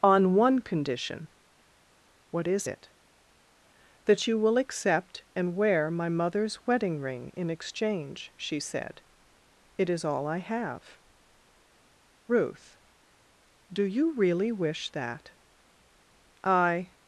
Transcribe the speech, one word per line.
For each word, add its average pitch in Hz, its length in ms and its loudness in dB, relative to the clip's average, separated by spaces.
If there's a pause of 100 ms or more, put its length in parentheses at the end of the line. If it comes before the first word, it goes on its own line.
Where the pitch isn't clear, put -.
"On 190 300 6
one 254 260 4
condition." 147 680 -4 (1040)
"What 170 160 -4
is 190 200 0
it?" - 240 -10 (1160)
"That 208 240 4
you 226 100 0
will 220 180 4
accept - 680 -2 (100)
and 180 220 -2
wear 180 340 2
my 170 180 -2
mother's 175 560 -2
wedding 196 360 0
ring 131 300 -8
in 170 200 -6
exchange," 165 840 -6
she - 240 -6
said. - 400 -8 (760)
"It 185 120 2
is 175 160 -2
all 143 200 0
I 160 140 -2
have." 196 600 -8 (1300)
"Ruth, - 500 0 (960)
do 202 100 -2
you 262 300 0
really 202 400 2
wish 165 380 -4
that?" 120 420 -10 (1120)
"I 180 460 2 (180)